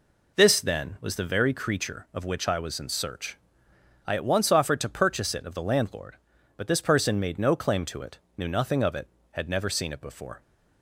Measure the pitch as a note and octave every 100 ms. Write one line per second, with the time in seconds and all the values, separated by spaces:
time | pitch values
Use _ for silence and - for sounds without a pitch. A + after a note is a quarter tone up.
0 | _ _ _ - G3+ - G2+ D#2+ C#2 F#2+
1 | G#2+ - F2+ F#2+ B2+ C3 - G2 - -
2 | - F2+ F2+ F2+ - E2+ E2 D2+ C#2 -
3 | D#2 A#1+ - - _ _ _ _ _ _
4 | - G#2 F#2+ F#3+ G#3+ E3 D3 D3+ - -
5 | F#3+ - G#2+ - - E2+ F2 C3+ A2+ G#1
6 | G1+ - _ _ _ - G#2 E3+ - D3
7 | - G2+ F#2+ F2 A#2 E3 - G2 E2+ -
8 | - - _ - E2+ F#2 B2+ C#3+ G2 D2+
9 | - _ _ - E2 F#2 G2+ - E2+ C#2+
10 | D2 - B1+ A1+ _ _ _ _